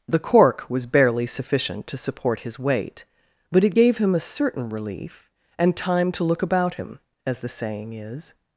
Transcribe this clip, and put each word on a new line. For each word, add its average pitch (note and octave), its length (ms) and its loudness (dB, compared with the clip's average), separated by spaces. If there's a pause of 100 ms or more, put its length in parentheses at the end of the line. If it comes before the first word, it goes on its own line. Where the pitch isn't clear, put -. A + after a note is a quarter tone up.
The D#3+ 120 2
cork D#3+ 500 4
was B2 160 -4
barely A#2+ 400 4
sufficient A#2+ 640 -4
to - 100 -10
support - 440 -4
his A2+ 160 -12
weight, C3 480 -4 (460)
but F#3 120 4
it G#3 120 0
gave A#3 260 6
him G3 160 2
a E3+ 60 2
certain C#3+ 500 -4
relief, G#2+ 600 -8 (280)
and F3 180 2
time F3+ 380 0
to F3+ 100 -4
look E3 180 0
about F3+ 340 0
him, - 240 -12 (260)
as B2+ 140 -4
the A#2+ 100 -8
saying G#2+ 440 -8
is. A2+ 400 -12 (240)